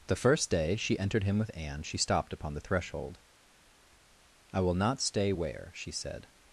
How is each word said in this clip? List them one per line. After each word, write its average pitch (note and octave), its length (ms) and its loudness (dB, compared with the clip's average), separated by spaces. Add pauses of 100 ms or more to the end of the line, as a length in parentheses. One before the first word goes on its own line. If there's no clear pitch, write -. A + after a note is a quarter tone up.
The F#2+ 80 2
first - 340 4
day E2 260 2
she A2+ 240 0
entered G2 240 2
him G2 160 2
with G#2+ 140 0
Anne D2+ 300 -6
she - 140 -8
stopped - 360 0
upon D2 200 -6
the D2 80 -6
threshold. F2 580 -4 (1300)
"I G2 60 0
will F2+ 140 4
not G#2+ 260 2
stay G2+ 320 2
where," E2 440 -2
she - 160 -12
said. - 360 -8 (260)